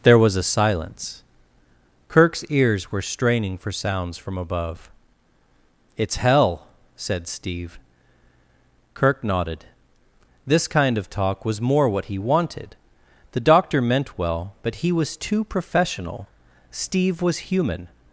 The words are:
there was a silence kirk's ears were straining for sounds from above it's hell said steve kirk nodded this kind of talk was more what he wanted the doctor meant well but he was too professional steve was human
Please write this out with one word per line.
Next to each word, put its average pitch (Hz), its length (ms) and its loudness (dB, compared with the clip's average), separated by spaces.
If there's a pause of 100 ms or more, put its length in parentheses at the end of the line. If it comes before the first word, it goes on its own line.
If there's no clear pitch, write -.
there 120 140 10
was 110 180 4
a 110 80 0
silence 98 800 -4 (840)
kirk's 165 380 4
ears 123 460 0
were 98 100 -4
straining 113 560 -2
for 104 140 -8
sounds 92 460 -6
from 95 200 -8
above 85 540 -6 (1040)
it's 107 200 -4
hell 123 500 2 (280)
said 87 320 -6
steve 87 520 -10 (1120)
kirk 135 300 2
nodded 87 420 -2 (840)
this 156 220 2
kind 135 280 2
of 98 120 -6
talk 98 340 -2
was 110 180 -4
more 135 280 2
what 98 160 -2
he 98 120 -6
wanted 131 600 -4 (560)
the 127 80 -2
doctor 156 400 4
meant 123 360 0
well 85 460 -4
but 117 120 -4
he 175 160 -2
was 165 260 -2
too 214 260 -2
professional 165 840 -4 (420)
steve 185 500 -2
was 175 280 -2
human 98 400 -2 (240)